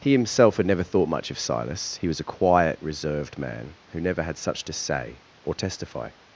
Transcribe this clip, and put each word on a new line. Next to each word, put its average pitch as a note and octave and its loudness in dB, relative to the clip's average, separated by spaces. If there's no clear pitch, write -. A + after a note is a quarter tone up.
He C#3 4
himself A#2+ 6
had G2 2
never F2+ 2
thought F2+ 2
much D#2 -4
of B1+ -8
Silas. B1+ -4
He F2+ -2
was D#2+ -2
a D#2 -6
quiet, F2 2
reserved D2 -6
man, B1 -10
who E2 -8
never F2 0
had D#2+ -4
such - -4
to D#2 -8
say, B1 -6
or D#2+ -4
testify. F#2 -8